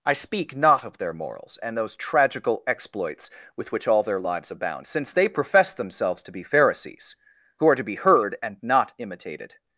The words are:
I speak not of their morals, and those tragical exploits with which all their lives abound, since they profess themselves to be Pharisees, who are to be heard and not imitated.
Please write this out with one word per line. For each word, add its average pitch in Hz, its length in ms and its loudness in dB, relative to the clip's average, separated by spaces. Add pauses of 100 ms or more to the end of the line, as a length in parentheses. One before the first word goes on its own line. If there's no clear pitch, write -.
I 147 100 0
speak 165 420 -4
not 143 280 4
of 110 140 -14
their 85 160 -4
morals, 76 480 -10
and 113 160 -6
those 110 180 -4
tragical 131 680 2
exploits - 640 -4 (260)
with - 160 -8
which 113 160 -2
all 107 140 6
their 104 180 -2
lives 87 300 -4
abound, 82 380 -6
since - 260 -4
they 185 160 2
profess 190 460 2
themselves 95 500 -4
to - 80 -16
be 90 100 -12
Pharisees, - 760 0 (420)
who 156 80 4
are 147 80 6
to 127 80 -4
be 101 140 -6
heard 120 440 4
and 104 200 -8
not 123 360 0
imitated. 92 600 -12 (200)